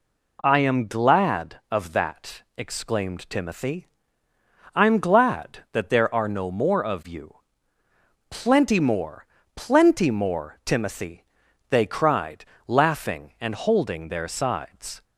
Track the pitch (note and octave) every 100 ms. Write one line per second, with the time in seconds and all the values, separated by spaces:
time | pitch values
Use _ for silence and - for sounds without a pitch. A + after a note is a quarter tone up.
0 | _ _ _ - C#3+ C#3+ C#3 C3 G#2+ A2+
1 | A#2+ E3+ G3 F#2+ D#2+ - _ A2 F2+ F2
2 | E2 - - - _ - G#2 - - A2
3 | F#2+ F2+ - G#2+ E2+ E2+ B2+ E3+ _ _
4 | _ _ _ _ _ _ - - G#3+ A3
5 | F3 G#3 B3 F2+ - - _ A2+ G2+ A#2+
6 | A2+ A#2+ G#2+ G2+ F#2 F#2+ D3+ G3 A2 F#2
7 | E2+ E2 D#2 _ _ _ _ _ _ _
8 | _ _ _ - A3+ C4+ C#4 G3+ C3+ G#2
9 | D#2 D#2 _ _ _ - - C#4+ E4+ -
10 | D#3+ G#2+ G2 E2+ D2+ - - C3 G#2 -
11 | F2+ E2+ _ _ _ _ _ B2 G#2 -
12 | D#3 B2 D#2 D#2 - _ - B2 D#3+ D3+
13 | - D#2+ D2 _ A2+ G#2 - A3 C3 E2
14 | D#2+ F2 E2+ - C3 F#2+ C2+ _ - -
15 | _